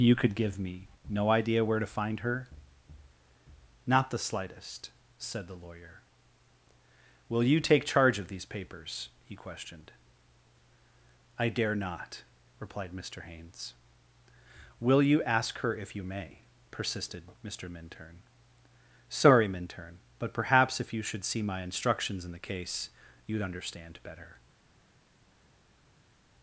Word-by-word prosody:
"You 120 0 +9
could 105 - +2
give 105 -2 -1
me 95 -1 -8 0.2
no 105 0 0
idea 115 0 +4
where 110 0 +2
to 110 - 0
find 105 0 -4
her?" 120 +2 -3 1.4
"Not 130 +1 +4
the 120 - -3
slightest!" 95 -5 -6 0.3
said - - -7
the 95 - -13
lawyer. 85 -1 -18 1.3
"Will 115 0 +2
you 145 +6 +6
take 150 -2 +5
charge 130 -6 +6
of 100 -3 -7
these 95 0 -9
papers?" 95 - -9
he - - -14
questioned. - - -13 1.5
"I 120 -1 +2
dare 110 -2 0
not," 90 -5 -7 0.3
replied 95 -3 -9
Mister 95 - -10
Haynes. 85 -6 -13 1.0
"Will 135 +4 +6
you 145 +3 +6
ask 115 -1 0
her 115 -2 0
if 100 -1 -11
you 100 - -7
may?" 95 +1 -9 0.3
persisted - - -5
Mister 90 - -9
Minturn. 85 +1 -16 0.8
"Sorry 125 -8 +8
Minturn, 90 -2 -10 0.2
but - - -5
perhaps 130 0 +5
if 125 - -6
you 110 -1 -4
should 105 -3 -4
see 115 - -1
my 95 -2 -3
instructions 90 0 -1
in 90 - -10
the 85 0 -13
case, 90 -2 -4 0.4
you'd 110 -1 -2
understand 85 -3 -8
better. - - -16
105 Hz, 130 wpm, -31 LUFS, 90-120 Hz, 1.5 s, You